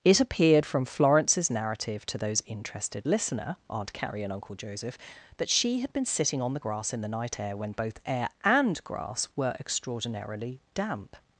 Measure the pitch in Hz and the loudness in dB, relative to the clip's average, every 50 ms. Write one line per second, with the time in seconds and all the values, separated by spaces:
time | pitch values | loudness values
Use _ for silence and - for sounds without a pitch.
0 | _ 180 190 - 262 - - - 170 160 156 151 147 - - 139 131 - - - | _ 8 6 6 4 0 4 4 8 8 8 8 6 4 0 0 0 -2 4 4
1 | 151 135 143 156 151 - - 180 170 - 123 110 110 110 110 - - 117 107 104 | 6 8 8 6 6 4 2 2 2 0 0 0 0 -2 -4 -4 -4 -6 -6 -6
2 | - - - 104 110 107 107 107 - - 110 104 - - - 107 - - - 113 | -6 -8 -6 -4 -2 -2 -2 -2 -4 -4 -10 -10 -8 -10 -10 -8 -8 -8 -8 -4
3 | - 143 190 226 - - 139 110 80 123 175 _ _ - 107 110 101 - - - | 0 0 0 0 0 -2 -4 -4 -4 -6 -8 _ _ -8 -6 -6 -6 -6 -6 -6
4 | - - - 107 104 98 95 98 - - 101 92 - 107 101 101 - 120 - - | -6 -6 -4 -6 -4 -4 -6 -8 -8 -12 -12 -12 -10 -10 -10 -8 -8 -8 -10 -10
5 | - - - - - - - - 170 - - - - 240 247 254 247 - _ 277 | -18 -20 -20 -20 -20 -20 -8 -6 -2 2 2 2 2 2 0 0 -2 -2 _ -2
6 | 262 - - - 156 - - 135 123 123 135 147 - 113 107 107 110 - - 117 | -2 -2 0 0 0 0 0 0 -2 -2 -2 -2 -2 -4 -4 -2 -4 -4 -4 -4
7 | 107 107 110 113 117 117 - - 104 101 101 101 107 104 104 - 113 113 - - | -4 -4 -4 -4 -4 -4 -6 -6 -4 -6 -4 -4 -6 -6 -4 -4 -4 -4 -6 -8
8 | _ - 135 123 120 - _ _ - 202 240 285 277 226 165 - _ - - - | _ -4 -2 -2 -2 -4 _ _ 2 2 4 4 4 2 -2 -2 _ -8 -6 -6
9 | - - 110 - - - _ - 135 127 - - - - - - - 131 120 117 | -6 -6 -4 -6 -6 -4 _ -2 -2 -2 -2 -4 -6 -6 -6 -4 -4 -4 -6 -4
10 | 110 120 110 104 104 107 107 104 117 123 127 - _ _ _ - 202 220 156 104 | -4 -6 -6 -6 -6 -8 -8 -6 -6 -8 -8 -12 _ _ _ -4 -4 -4 -4 -8
11 | 98 - - - _ _ _ | -8 -14 -18 -20 _ _ _